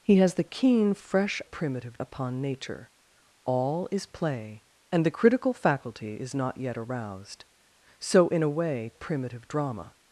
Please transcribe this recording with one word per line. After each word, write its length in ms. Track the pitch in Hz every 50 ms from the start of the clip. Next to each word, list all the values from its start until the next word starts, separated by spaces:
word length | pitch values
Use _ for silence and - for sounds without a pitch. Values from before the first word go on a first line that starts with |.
| _
He 140 | - 202
has 160 | 190 190 180 -
the 100 | - 165
keen, 520 | - - - - 262 247 226 214 202 202
fresh 460 | - - - - 190 202 202 - - -
primitive 560 | _ - - 170 143 131 123 117 120 117 -
upon 420 | - - - - 135 123 127 127
nature; 480 | 139 139 135 131 - - - - - _ _ _ _ _ _ _ _ _ _ _ _
all 420 | 127 127 127 127 135 151 170 185 -
is 160 | - 196 -
play, 560 | _ - - 175 156 135 117 110 107 107 107 _ _ _ _ _ _
and 140 | - 170 160
the 60 | 160
critical 440 | - - - 233 254 254 - 262 247
faculty 640 | - - 170 143 131 - 120 110 - 113 107 107
is 180 | - 131 127 -
not 240 | 139 131 127 -
yet 200 | - 131 127 117
aroused. 680 | 120 113 117 127 123 113 104 98 95 98 - - _ - _ _ _ _ _ _ _ _ _ _ _
So 300 | - - - 190 175 -
in 120 | - 165
a 80 | 156 147
way, 440 | 147 160 170 165 139 120 113 113
primitive 560 | _ _ - - 165 139 127 123 120 120 117
drama. 480 | _ - 151 147 135 117 98 85 85 _ _ _ _